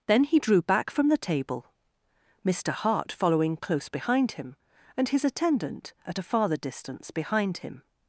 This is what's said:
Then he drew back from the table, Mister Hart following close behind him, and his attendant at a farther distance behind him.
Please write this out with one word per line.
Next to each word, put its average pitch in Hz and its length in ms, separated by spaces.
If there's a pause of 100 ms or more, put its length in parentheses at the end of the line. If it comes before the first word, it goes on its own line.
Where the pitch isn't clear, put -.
Then 226 160
he 302 160
drew 202 220
back - 280
from 294 200
the 302 80
table, 135 500 (760)
Mister 185 280
Hart 208 400
following 160 440
close - 320
behind 247 460
him, 127 220 (420)
and 254 120
his 277 140
attendant 269 680 (120)
at - 140
a 190 40
farther 202 340
distance 131 540
behind 196 480
him. 131 260 (260)